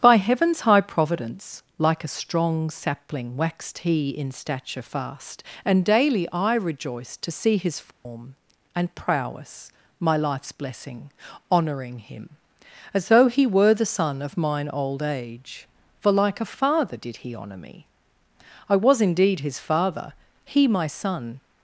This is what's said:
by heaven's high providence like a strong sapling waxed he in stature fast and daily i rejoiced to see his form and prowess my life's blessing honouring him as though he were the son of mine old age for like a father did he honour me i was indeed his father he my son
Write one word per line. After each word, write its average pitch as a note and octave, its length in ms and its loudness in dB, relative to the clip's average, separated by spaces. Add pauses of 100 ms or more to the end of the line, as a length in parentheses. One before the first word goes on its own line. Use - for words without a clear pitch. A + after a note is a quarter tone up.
by A#3+ 140 8
heaven's B3 460 2
high G3+ 200 6
providence E3 800 -4 (160)
like D#3 260 2
a D3+ 80 -8
strong D#3+ 600 -2
sapling B2+ 680 -6
waxed - 420 -6
he D#3+ 300 0
in C#3 220 -6
stature C3 500 -8
fast C3 640 -10 (200)
and F#3+ 220 2
daily A3 460 2
i G3+ 240 -2
rejoiced D3 680 -6
to - 100 -8
see A3 260 2
his F3 220 -2
form A#2+ 540 -16 (420)
and F3 200 -4
prowess - 760 -6 (280)
my D#3+ 180 2
life's D3 340 -2
blessing C3 600 -12 (400)
honouring C#3 480 0
him - 380 -16 (560)
as G3 160 -2
though A#3+ 180 8
he C4+ 180 2
were G#3 280 6
the G#3+ 120 2
son C#3 360 -2
of C#3+ 160 -6
mine D3 320 0
old C#3 320 -4
age B2 680 -8 (320)
for G3+ 140 4
like G3 260 2
a A3+ 60 -2
father C#4+ 500 0
did A#2 220 -10
he A#2+ 180 -10
honour G#2 220 -12
me - 280 -18 (840)
i G3+ 80 6
was A3+ 240 6
indeed F#3 400 4
his C#3 180 -4
father D#3+ 540 -2 (320)
he C#4+ 200 2
my F#3 220 2
son C#3 540 -6 (220)